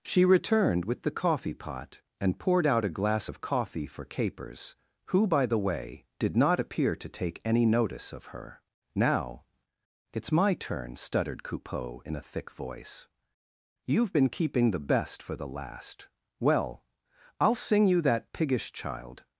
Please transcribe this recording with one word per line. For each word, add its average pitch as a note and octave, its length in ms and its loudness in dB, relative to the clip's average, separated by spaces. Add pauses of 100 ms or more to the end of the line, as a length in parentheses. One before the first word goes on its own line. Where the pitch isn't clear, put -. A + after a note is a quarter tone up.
She F3+ 220 4
returned F3+ 600 4
with A2+ 180 -4
the - 80 0
coffee D#3 420 -2
pot C2+ 480 -10 (180)
and F#2+ 200 2
poured F3+ 280 2
out A#2 180 2
a G2 40 0
glass G#2 400 0
of - 140 -10
coffee G2 460 -2
for C#2+ 180 -12
Capers, C2+ 720 -6 (320)
who, G3+ 200 2
by C#3+ 200 2
the A2 120 0
way, C#2+ 460 -4 (140)
did F#2+ 180 2
not D#3+ 220 4
appear C3 360 0
to - 140 -12
take - 360 -6
any A#2 200 4
notice A2 480 0
of B1+ 140 -12
her. A1+ 340 -14 (340)
"Now, G2 480 0 (680)
it's - 180 -4
my F3+ 240 4
turn," B1 400 -6
stuttered D2 480 -2
Coupeau, B1+ 600 -6
in D#2 100 -4
a C#2 140 -8
thick - 220 -8
voice. B1+ 580 -10 (760)
"You've F#3+ 280 0
been C3+ 180 4
keeping B2+ 420 2
the F2+ 80 -2
best E2 440 -2
for D#2+ 140 -6
the D2 120 -8
last. C2 600 -12 (320)
Well! A2+ 440 -2 (560)
I'll G#3+ 160 4
sing G#3 300 2
you F3+ 160 4
'That A#2+ 320 0
Piggish C3 400 -2
Child. A#1+ 500 -10 (160)